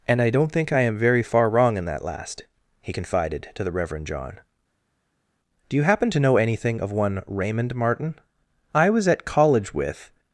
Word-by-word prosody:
"And 120 0 +3
I 115 -1 +3
don't 150 +5 +2
think 160 -1 -1
I 135 -3 +4
am 115 -3 +1
very 120 +2 +4
far 115 0 +2
wrong 120 -1 +3
in 90 - -5
that 85 - -6
last," - - -9 0.4
he - - -9
confided - - -4
to - - -6
the 90 - -3
Reverend 80 -4 -6
John. 65 -4 -9 1.3
"Do 135 - -3
you 145 - +3
happen 220 +5 +3
to 150 - 0
know 135 -2 +5
anything 115 +1 0
of 100 - -5
one 100 -2 -2
Raymond 110 +6 -3
Martin?" 125 +7 -2 0.6
"I 160 +6 +5
was 220 -3 +1
at 170 - +2
College 145 -9 +3
with - - -6
120 Hz, 190 wpm, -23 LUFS, 100-145 Hz, 1.3 s, know